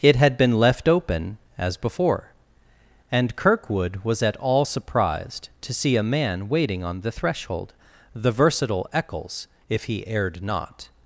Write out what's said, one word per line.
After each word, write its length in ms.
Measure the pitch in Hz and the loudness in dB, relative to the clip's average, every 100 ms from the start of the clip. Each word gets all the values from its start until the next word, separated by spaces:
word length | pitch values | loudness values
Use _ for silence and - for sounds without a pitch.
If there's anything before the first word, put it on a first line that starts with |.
It 140 | 143 | 6
had 220 | 127 143 127 | 6 4 6
been 220 | 127 113 | 4 6
left 280 | 120 127 160 | 4 4 2
open, 500 | 175 - 82 87 107 _ - | 2 2 -4 -4 -10 _ -4
as 200 | 90 90 | -4 -2
before; 560 | 120 - 175 101 - _ _ _ _ _ _ _ _ | -6 -2 0 0 -4 _ _ _ _ _ _ _ _
and 240 | 123 123 | 0 0
Kirkwood 680 | - 185 226 - 98 90 98 | 2 2 2 0 -2 -2 -4
was 200 | 110 113 | -4 0
at 140 | 110 - | 0 0
all 280 | 131 135 | 0 2
surprised 880 | 143 - - 120 92 80 - - - _ | 0 -4 -2 0 2 0 -8 -14 -18 _
to 100 | - | -10
see 240 | 120 143 117 | -4 0 0
a 60 | |
man 460 | 107 147 127 90 101 | 0 0 -2 -4 -2
waiting 340 | 156 135 92 | -2 -2 -2
on 160 | 87 90 | -4 -6
the 100 | 107 | -6
threshold, 600 | - 170 - - 87 95 _ _ _ _ | -4 -4 -4 -6 -8 -8 _ _ _ _
the 160 | 113 120 | -2 0
versatile 560 | 113 156 - 120 95 - | 4 2 2 -2 -2 -2
Eccles, 540 | 160 - 82 - - - _ _ | -4 -4 -10 -10 -14 -14 _ _
if 160 | 110 | -4
he 220 | - 107 - | -2 -6 -4
erred 360 | 110 95 85 | -2 -2 -4
not. 460 | 98 95 - - - _ | -6 -4 -6 -16 -20 _